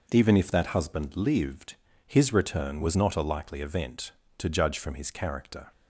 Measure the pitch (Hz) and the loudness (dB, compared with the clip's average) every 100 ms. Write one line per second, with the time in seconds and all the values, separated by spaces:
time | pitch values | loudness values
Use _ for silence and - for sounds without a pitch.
0 | _ 117 110 101 - 87 82 95 76 80 | _ 4 6 6 4 0 0 -2 -2 -6
1 | 71 82 110 139 69 67 - - _ _ | -6 -2 0 0 -2 -6 -16 -20 _ _
2 | _ 135 135 110 - - 69 73 82 92 | _ 2 4 2 2 -4 -4 -4 0 2
3 | 101 - 76 76 - 71 71 87 67 62 | 2 0 -2 -4 -6 -10 -6 -6 -6 -10
4 | - _ _ - 92 80 80 - - 69 | -16 _ _ -8 -4 0 -2 -2 -10 -10
5 | 71 - 87 69 - - - _ | -12 -8 -8 -8 -12 -16 -18 _